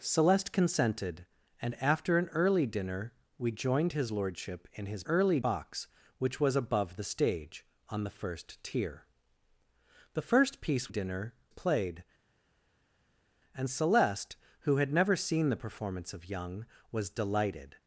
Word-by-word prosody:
Celeste 190 +5 +5
consented, 110 - +1 0.3
and 120 0 -3
after 155 +5 +3
an 175 +1 +2
early 175 0 +4
dinner, 105 0 -4 0.2
we 120 -2 -1
joined 130 +9 +1
his 140 -6 -1
lordship 95 -3 -4
in 105 - -8
his 100 -2 -7
early 175 -1 +4
box, 125 -1 -3 0.3
which 130 +3 -2
was 140 -1 +4
above 105 -8 0
the 105 - -5
stage, 80 -6 -1 0.2
on 105 -1 -3
the 100 - -4
first 85 -4 -9
tier. - - -4 1.1
The 155 - -2
first 275 - +5
piece 130 -5 -1
dinner 100 +2 -5 0.2
played, 95 - -1 1.5
and 130 -1 -3
Celeste, 155 - +3 0.3
who 140 - +3
had 145 +1 +2
never 185 +3 +6
seen 160 -3 +2
the 120 - +2
performance 100 -6 -7
of 85 0 -13
Young, 95 +2 -6 0.3
was 105 -5 -2
delighted. 100 - -2
115 Hz, 140 wpm, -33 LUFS, 100-155 Hz, 1.5 s, never